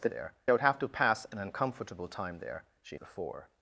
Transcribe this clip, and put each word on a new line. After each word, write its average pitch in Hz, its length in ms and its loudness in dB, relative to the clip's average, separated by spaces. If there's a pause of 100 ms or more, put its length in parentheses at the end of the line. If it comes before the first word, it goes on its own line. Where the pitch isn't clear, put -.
That 113 120 2
there - 260 -4 (160)
would 123 100 8
have 139 180 4
to 127 100 -2
pass 113 440 4
an 107 60 -6
uncomfortable 98 720 -4
time 87 300 -6
there, 69 260 -8 (180)
she - 160 -12
before. - 500 -8 (140)